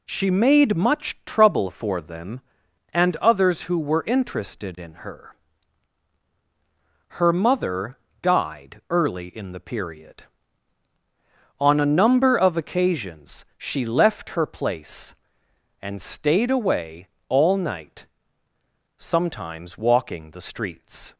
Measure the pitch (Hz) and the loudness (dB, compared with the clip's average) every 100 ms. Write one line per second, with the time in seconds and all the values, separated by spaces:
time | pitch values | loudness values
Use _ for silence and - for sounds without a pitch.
0 | - - 196 185 247 294 262 165 214 294 | -10 -2 0 4 6 6 4 4 2 0
1 | - - - - 214 143 95 - 107 90 | -4 -12 -6 6 6 6 -2 -2 -2 -2
2 | 78 82 87 123 _ _ _ _ _ 170 | -4 -10 -8 -10 _ _ _ _ _ 0
3 | 180 165 208 202 185 170 - 175 147 156 | 2 2 2 4 2 0 -2 -2 0 0
4 | - 262 247 107 101 - 98 87 85 80 | 2 -2 0 -4 -6 -8 -8 -8 -14 -12
5 | 104 73 - _ _ _ _ _ _ _ | -14 -14 -18 _ _ _ _ _ _ _
6 | _ _ _ _ _ _ _ _ _ _ | _ _ _ _ _ _ _ _ _ _
7 | _ - 170 175 220 262 101 92 110 - | _ 0 2 4 2 2 0 -4 -6 -10
8 | _ _ 180 175 80 78 69 - _ 175 | _ _ 2 2 0 -10 -18 -20 _ 0
9 | 147 92 90 110 98 90 - 117 87 80 | 0 -2 -8 -10 -10 -10 -6 -6 -4 -8
10 | 78 - - _ _ _ _ _ _ _ | -18 -20 -20 _ _ _ _ _ _ _
11 | _ _ _ _ _ _ 143 147 143 151 | _ _ _ _ _ _ 4 4 4 4
12 | 220 254 262 240 185 165 - 185 185 160 | 4 4 4 4 2 0 -4 0 0 0
13 | 98 80 71 - - _ - 139 113 120 | -6 -12 -16 -18 -18 _ -6 -4 0 4
14 | 208 - - - 151 - 123 85 76 - | 4 2 -8 -4 -4 -2 -4 -4 -10 -16
15 | - _ _ _ _ _ _ _ 98 101 | -16 _ _ _ _ _ _ _ -10 -8
16 | - - 147 175 240 262 208 101 82 82 | -10 -4 0 0 0 0 0 -2 -4 -14
17 | 92 _ _ 131 160 196 165 95 76 - | -20 _ _ 2 4 2 -2 -6 -12 -20
18 | - _ _ _ _ _ _ _ _ _ | -20 _ _ _ _ _ _ _ _ _
19 | - 170 175 - 85 82 85 - 113 123 | -2 0 0 -6 -10 -10 -14 -2 2 2
20 | - 85 78 90 - - 101 80 _ - | 0 -12 -10 -14 -12 -6 -8 -8 _ -18
21 | - | -18